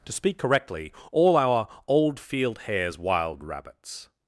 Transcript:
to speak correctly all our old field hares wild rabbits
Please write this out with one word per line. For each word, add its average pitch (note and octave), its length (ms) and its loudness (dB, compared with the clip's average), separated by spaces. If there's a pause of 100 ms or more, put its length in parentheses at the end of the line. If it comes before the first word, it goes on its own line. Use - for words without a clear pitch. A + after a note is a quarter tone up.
to - 60 -12
speak - 280 -2
correctly F#2 560 -2 (180)
all E3+ 260 4
our B2 300 2 (200)
old D3+ 320 2
field B2+ 400 -4
hares F2+ 380 -4
wild E2 460 -2
rabbits - 640 -14 (180)